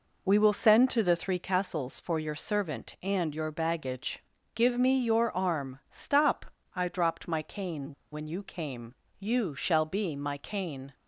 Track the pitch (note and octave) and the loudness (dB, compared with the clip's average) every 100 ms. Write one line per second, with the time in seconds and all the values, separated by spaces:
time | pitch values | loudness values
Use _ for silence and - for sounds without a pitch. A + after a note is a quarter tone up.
0 | _ _ - G#3 G#3 G3+ A3+ A3 B3+ A#3+ | _ _ 2 4 4 4 6 6 6 2
1 | F3+ E3+ - F3+ - F#3+ G3 D#3+ C3 - | 2 2 0 -4 0 -2 0 -4 -4 -8
2 | - D#3+ D#3 D3+ - G#3 F3 A#2+ - - | -2 -2 -2 -6 -2 -2 0 -6 -8 -8
3 | F#3+ G3 D#3+ D3+ D#3 D3+ D#3+ B2+ C3 B2+ | -2 0 0 -2 -4 -2 -2 -2 -4 -6
4 | - - _ _ _ - A#3+ A#3+ B3+ C4+ | -6 -10 _ _ _ 0 2 4 2 2
5 | A#3 A3+ A#3 F3+ F#3 D#3+ C3+ C3 _ - | 2 2 2 0 0 0 -4 -10 _ -12
6 | - C#4+ G3+ - - _ _ F3+ F3+ F#3 | 0 2 4 0 -8 _ _ -4 -2 2
7 | E3+ E3 - D#3+ - - F#3 D#3 C#3 C#3+ | 0 0 -4 -4 -4 -6 -4 -4 -6 -10
8 | _ D3+ D3+ F3 G3+ - D3+ B2 A#2 - | _ -8 -4 -6 -6 -6 -6 -6 -10 -14
9 | _ _ G3 B3 G3 C#3 - D#3+ D#3 G3+ | _ _ 0 0 0 -4 2 2 2 0
10 | G3 C#3+ C#3+ C#3+ - G#3 F#3 C3+ C3+ _ | -2 -2 -4 -4 -6 -4 -4 -6 -10 _